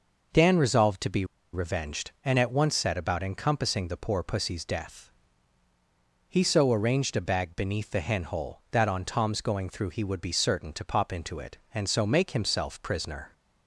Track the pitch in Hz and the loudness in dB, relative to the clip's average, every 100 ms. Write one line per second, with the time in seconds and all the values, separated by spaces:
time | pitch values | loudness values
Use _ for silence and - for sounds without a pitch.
0 | _ _ _ - 175 180 131 120 107 98 | _ _ _ 6 6 6 4 6 4 2
1 | 101 101 95 _ _ 87 85 90 76 73 | -2 -2 -2 _ _ -6 -2 -2 -4 -8
2 | - _ 139 131 123 127 151 - 98 85 | -10 _ 0 2 2 2 2 2 0 0
3 | 85 87 95 95 - 151 127 - 87 87 | -2 -2 -2 -2 -2 0 -2 -2 -4 -6
4 | - 95 - 104 - 85 - 87 78 - | -2 -2 -2 -4 -4 -6 -4 -6 -6 -16
5 | - _ _ _ _ _ _ _ _ _ | -20 _ _ _ _ _ _ _ _ _
6 | _ _ _ 175 180 165 135 113 113 135 | _ _ _ 0 4 4 6 4 2 2
7 | 131 110 90 92 90 - 98 107 - 101 | 0 -2 0 -2 -2 -4 -2 -2 -2 -4
8 | 82 104 82 85 71 - _ 120 107 92 | 0 -2 -2 -6 -6 -10 _ 2 2 0
9 | 95 - 110 104 - 101 92 - 95 - | -2 0 0 0 -2 -2 -4 -4 -4 -2
10 | 98 95 92 - - 90 78 - - 110 | -4 -4 -2 -2 0 0 -4 -10 -2 0
11 | 98 90 - 78 67 - _ 110 98 - | 0 -4 -8 -10 -10 -14 _ -4 0 0
12 | 104 151 190 120 98 - 73 - - 85 | 2 2 2 -2 0 -2 -4 -8 -6 -4
13 | - 71 - _ _ _ | -4 -10 -12 _ _ _